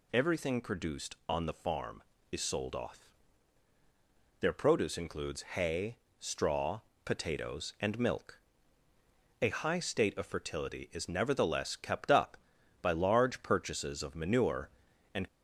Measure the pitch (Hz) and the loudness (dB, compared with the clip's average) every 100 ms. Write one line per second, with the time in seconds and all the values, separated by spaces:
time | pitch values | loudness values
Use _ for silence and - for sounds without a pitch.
0 | _ 117 156 165 143 123 - 95 85 69 | _ 2 4 0 0 -2 -2 -2 -2 -4
1 | - - - 82 80 - 87 78 58 53 | -8 -10 -2 0 0 -2 -2 -2 -4 -10
2 | - _ _ - - 71 65 64 58 - | -20 _ _ -6 -2 -2 -2 -6 -8 -12
3 | - _ _ _ _ _ _ _ _ _ | -20 _ _ _ _ _ _ _ _ _
4 | _ _ _ _ 87 - 139 156 82 - | _ _ _ _ 0 4 4 4 2 -2
5 | 85 78 71 69 - - 85 85 104 123 | -6 -4 -4 -6 -6 -2 0 0 -4 -8
6 | _ _ - - 85 71 71 110 _ _ | _ _ -10 0 2 2 0 -4 _ _
7 | - 92 87 73 60 71 - - 104 110 | -6 -4 -2 -4 -4 -6 -8 -4 -4 0
8 | 120 64 - - _ _ _ _ _ _ | 0 0 -6 -20 _ _ _ _ _ _
9 | _ _ _ _ 113 - 156 175 - - | _ _ _ _ -2 0 -2 -2 -2 2
10 | 104 - - 90 - 78 67 - 67 85 | 2 0 -6 -6 -4 -6 -4 -8 -10 -8
11 | - 87 120 135 95 69 65 - - 98 | -4 0 0 2 2 0 -4 -8 -4 -4
12 | - 135 - - _ _ _ _ 90 82 | 4 4 4 -12 _ _ _ _ 0 2
13 | 92 117 127 - - 95 - - 71 73 | 4 6 4 0 0 0 2 -6 -6 -6
14 | 73 78 80 123 95 65 73 - _ _ | -8 -4 2 4 4 0 -6 -16 _ _
15 | _ 101 98 _ | _ -6 -6 _